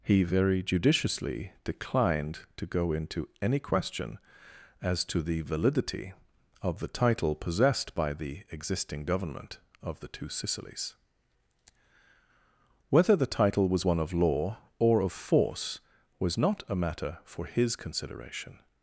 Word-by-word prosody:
He 100 -2 +6
very 95 +1 +3
judiciously 90 -1 +2
declined 75 -1 0 0.2
to - - -5
go 85 -2 0
into 80 0 -4
any 140 +3 +2
question 95 -10 -2 0.6
as 90 -1 +1
to 85 - -1
the 80 +1 -2
validity 95 +4 0 0.5
of - - -2
the - - -4
title 115 -11 +2
possessed 110 - +2
by 75 -3 0
the 75 +5 -8
existing 75 -1 -4
Government 90 -5 -4 0.2
of - - -7
the - - -11
Two - - -10
Sicilies. - - -4 1.9
Whether 180 +9 +8
the 135 -9 +1
title 100 -4 +3
was 95 0 +1
one 85 -2 +3
of 80 +2 -2
law 85 +4 +2 0.2
or 115 -2 +6
of 95 -2 0
force - - +1 0.4
was 90 -2 0
not 200 0 +2
a 100 - -1
matter 85 -3 -3
for - - -9
his 120 -1 +1
consideration. - - -7
90 Hz, 135 wpm, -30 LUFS, 80-105 Hz, 1.9 s, Whether